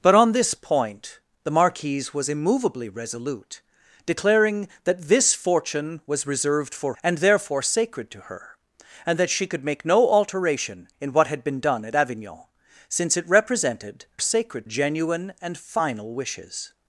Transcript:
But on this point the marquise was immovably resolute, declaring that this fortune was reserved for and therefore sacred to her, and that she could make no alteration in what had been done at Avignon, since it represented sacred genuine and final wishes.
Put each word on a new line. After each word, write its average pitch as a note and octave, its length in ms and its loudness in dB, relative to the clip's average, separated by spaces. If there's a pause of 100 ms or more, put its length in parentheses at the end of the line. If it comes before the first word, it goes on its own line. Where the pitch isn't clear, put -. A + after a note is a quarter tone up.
But F#3 140 6
on A3+ 160 6
this A#3 220 0
point A2+ 640 -4 (240)
the D3+ 80 -4
marquise D3+ 600 0
was C#3 160 -4
immovably D3+ 600 -2
resolute, A#2 720 -10 (440)
declaring G#3 640 2 (160)
that F3+ 180 0
this G3+ 320 4
fortune D#3 720 -2
was C#3+ 200 -4
reserved C#3+ 480 -2
for C3+ 280 -4
and E3+ 160 0
therefore F#3+ 440 2
sacred A3+ 480 -4
to G2+ 120 -18
her, - 340 -16 (500)
and E3+ 120 2
that F3 100 2
she - 180 -2
could D#3+ 160 -6
make C#3+ 220 -6
no G3 240 6
alteration F3 800 0 (100)
in C#3 140 -6
what D3+ 160 6
had C#3+ 160 -6
been C3+ 160 -4
done A#2+ 240 0
at A2 100 -8
Avignon, A2 480 -2 (460)
since E3+ 280 -2
it E3+ 120 -6
represented F3 760 0 (160)
sacred A3 480 -4
genuine D#3+ 760 -2
and F3 160 -8
final A#2 560 -4
wishes. - 640 -10 (140)